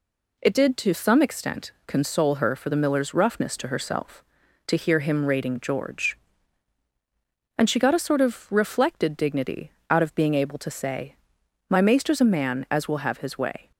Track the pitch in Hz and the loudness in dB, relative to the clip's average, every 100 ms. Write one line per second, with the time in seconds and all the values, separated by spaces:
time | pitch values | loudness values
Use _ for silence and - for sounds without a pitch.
0 | _ _ _ _ - 202 277 262 202 165 | _ _ _ _ 0 2 2 2 -2 -2
1 | - 254 311 - - - - _ - 135 | 2 4 2 -2 -10 -10 -14 _ -6 -4
2 | 147 - 147 143 113 135 143 147 147 139 | -2 0 0 2 0 -2 -4 0 0 0
3 | 139 156 220 - - - 135 131 - - | -2 0 0 0 -6 -6 -6 -6 -4 -6
4 | - - _ _ _ _ - 165 - 160 | -6 -20 _ _ _ _ -4 -2 2 0
5 | 147 151 143 135 127 127 - 135 - - | 2 0 0 0 -2 -6 -4 -4 -6 -4
6 | - - _ _ _ _ _ _ _ _ | -4 -4 _ _ _ _ _ _ _ _
7 | _ _ _ _ _ - 233 247 262 339 | _ _ _ _ _ 0 0 4 2 2
8 | - 294 262 - - 208 208 - 285 _ | 0 2 2 0 -2 0 0 2 0 _
9 | 160 151 151 143 131 - 151 _ _ 165 | -2 0 -2 -2 -4 -8 -12 _ _ 2
10 | 160 - 156 143 143 143 - - 135 131 | 2 2 2 2 0 -4 -10 -6 -6 -6
11 | 131 _ _ _ _ _ _ 185 196 262 | -10 _ _ _ _ _ _ 4 4 4
12 | - 302 240 170 135 127 135 147 - 147 | 2 2 4 4 0 -4 -2 -2 0 -2
13 | 139 113 135 - 123 - _ | -2 -4 -8 -4 -6 -6 _